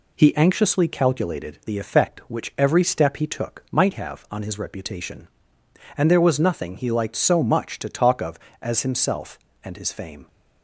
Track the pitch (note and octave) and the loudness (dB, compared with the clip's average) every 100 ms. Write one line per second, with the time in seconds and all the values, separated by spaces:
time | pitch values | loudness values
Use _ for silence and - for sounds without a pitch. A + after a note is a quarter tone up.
0 | _ - D3+ - E3+ - G#3 - E3+ - | _ 4 4 6 2 2 -2 0 -2 2
1 | C3 C3 F2+ D2+ D2+ D2+ - G2+ - D3+ | 0 0 -4 -4 -8 -12 -8 -8 2 2
2 | A#2 - - A#2 - - C#3 E3 F3 - | 2 -6 -10 -10 -8 0 2 4 2 2
3 | C#3+ - D3+ - - - _ C3+ F#3+ C#3+ | 2 2 -6 -4 -8 -10 _ 0 0 -2
4 | D#2 C#2 _ G#2 G#2 G2+ F2 F#2+ - F2+ | -10 -10 _ -8 -8 -8 -8 -8 -10 -10
5 | - D#2 - _ _ _ _ _ - - | -10 -14 -18 _ _ _ _ _ -14 0
6 | D#3 F3 E3+ C#3 F3+ E3 F2 F#2+ B2 A#2 | 4 6 4 4 0 0 -8 -4 -2 0
7 | A2+ - - E3+ A#2 D3+ - - A2 - | -2 -2 0 2 2 0 -2 -10 -10 4
8 | B2 B2+ E2 - - _ A#2+ A#2 C3 B2+ | 4 4 -4 -8 -20 _ -4 -2 -2 -2
9 | - E2 - - _ _ G2 F2+ - - | -4 -4 -8 -20 _ _ -14 -10 -10 -10
10 | E2+ D2 - _ _ _ | -12 -14 -20 _ _ _